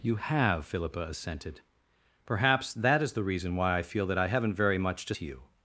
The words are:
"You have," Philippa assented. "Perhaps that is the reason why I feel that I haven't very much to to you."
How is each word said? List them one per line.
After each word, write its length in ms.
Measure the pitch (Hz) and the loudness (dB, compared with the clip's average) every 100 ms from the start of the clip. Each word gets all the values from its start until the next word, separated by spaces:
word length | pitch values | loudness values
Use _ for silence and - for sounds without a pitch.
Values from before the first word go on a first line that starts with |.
"You 140 | 117 | -2
have," 500 | 110 - 151 117 82 | -4 -2 2 2 2
Philippa 360 | 76 90 82 85 | -2 -4 -4 -4
assented. 600 | 82 78 - 78 - 76 _ _ _ _ _ _ | -6 -8 -8 -8 -10 -14 _ _ _ _ _ _
"Perhaps 480 | - 107 131 131 - | -4 2 4 2 0
that 300 | 113 120 151 | 0 4 4
is 100 | 147 | 2
the 100 | 113 | -2
reason 320 | 98 92 90 | 0 0 0
why 220 | 90 92 87 | 0 2 2
I 60 | |
feel 240 | 85 104 95 | 0 -2 0
that 100 | 92 | 2
I 100 | 92 | 2
haven't 280 | 127 113 | 2 0
very 220 | 95 104 95 | 2 2 2
much 280 | 92 90 | 0 -2
to 100 | - | -8
to 160 | 107 | -8
you." 180 | 76 67 - _ | -8 -10 -18 _